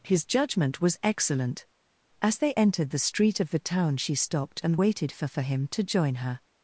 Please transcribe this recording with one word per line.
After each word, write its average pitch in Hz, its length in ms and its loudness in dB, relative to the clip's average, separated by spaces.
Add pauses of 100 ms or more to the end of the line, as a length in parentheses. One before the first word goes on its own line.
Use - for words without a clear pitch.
His 180 220 2
judgment 190 560 0
was 175 220 2
excellent. 131 640 -2 (560)
As 214 160 0
they 294 160 0
entered 185 380 2
the 143 140 -2
street 214 340 2
of 165 120 -2
the 160 80 0
town 170 380 0
she 147 180 -2
stopped - 480 -4
and 165 180 2
waited 190 360 0
for 143 160 -6
for 139 140 -4
him 135 260 -2
to - 140 -4
join 151 340 0
her. 127 240 -6 (220)